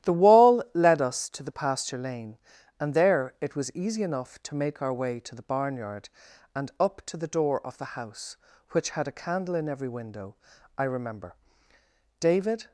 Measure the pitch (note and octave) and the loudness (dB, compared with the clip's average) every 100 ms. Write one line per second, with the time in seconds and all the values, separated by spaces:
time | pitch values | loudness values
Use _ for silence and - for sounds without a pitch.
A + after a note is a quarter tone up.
0 | - E3+ G3 A3+ A#3+ A#3+ - F3 E3+ D#3+ | 0 6 10 10 10 6 0 4 6 6
1 | B2+ - - - C#3+ - C#3+ C3+ - B2+ | 2 -4 -10 -12 -12 -4 -2 -2 -6 -8
2 | C3 B2 A2 A2 _ - _ _ D3 D3 | -6 -8 -10 -16 _ -20 _ _ -2 4
3 | F#3+ E3 C3 _ C#3+ D3 C3 E3+ G3 A3 | 4 4 0 _ -6 -4 -6 -6 -6 -4
4 | F#3+ C3+ B2+ - - D3 D3 C#3+ C3+ B2+ | -4 -4 -8 -16 -10 -4 -4 -2 -4 -2
5 | B2+ A#2+ - A#2+ - C3+ C#3 C3 G#2 G#2 | -4 -6 -10 -18 -6 -4 -2 -6 -8 -10
6 | - _ - - _ C#3 C#3 _ G3 - | -14 _ -20 -20 _ -8 -8 _ -2 -2
7 | - E3+ D#3+ E3 D3+ C3+ C3 - C3+ - | -14 -10 -4 0 0 0 -4 -12 -12 -10
8 | A2+ G#2+ - - _ _ _ E3+ - - | -12 -14 -16 -18 _ _ _ -4 -2 -6
9 | C#3 - - F3+ F3+ E3+ D3+ C3+ C3 A#2+ | -6 -8 -6 -6 -2 -4 -4 -6 -8 -8
10 | A2+ G#2 G2 - _ - _ - C3+ B2+ | -12 -12 -14 -16 _ -20 _ -4 -4 -2
11 | A#2 G#2+ F2+ - _ _ _ _ _ _ | -6 -10 -14 -18 _ _ _ _ _ _
12 | _ _ E3 F#3 G3+ A3+ - | _ _ 2 2 0 -6 -6